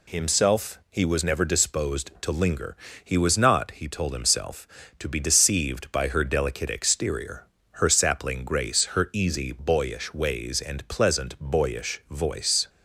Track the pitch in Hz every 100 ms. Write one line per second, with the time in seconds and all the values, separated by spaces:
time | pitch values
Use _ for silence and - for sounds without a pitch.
0 | - 87 80 - 101 107 - - _ 104
1 | 85 82 85 78 85 80 - 78 73 69
2 | - - - 78 92 78 50 - - -
3 | - 90 87 92 127 85 - - 73 -
4 | 76 64 60 - 50 - - - - _
5 | - 76 71 - - 95 73 64 - 69
6 | 69 76 69 71 71 - 73 55 - -
7 | 107 69 - - - _ _ - 80 -
8 | 80 71 69 64 64 73 58 - - 92
9 | 87 104 92 73 65 62 73 80 65 57
10 | - 73 76 60 58 65 76 71 - -
11 | 104 76 65 - 71 80 69 58 - -
12 | _ 71 78 - - - - _